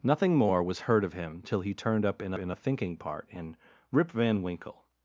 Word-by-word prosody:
Nothing 155 Hz, +7 st, +4 dB
more 95 Hz, -10 st, +5 dB
was 90 Hz, +1 st, -4 dB
heard 110 Hz, -4 st, +4 dB
of 95 Hz, -, -3 dB
him 85 Hz, -1 st, -8 dB
till 105 Hz, -, -1 dB
he 100 Hz, +1 st, -3 dB
turned 110 Hz, +1 st, 0 dB
up 100 Hz, -, -1 dB
in 95 Hz, -1 st, -5 dB
in 90 Hz, -1 st, -5 dB
a 90 Hz, -, -4 dB
thinking 100 Hz, -11 st, -3 dB
part 75 Hz, 0 st, -8 dB
in 80 Hz, -3 st, -12 dB, 0.4 s
"Rip 160 Hz, +5 st, +4 dB
Van 110 Hz, -3 st, +2 dB
Winkle." 90 Hz, -2 st, -8 dB
100 Hz, 225 wpm, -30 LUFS, 90-115 Hz, 0.4 s, more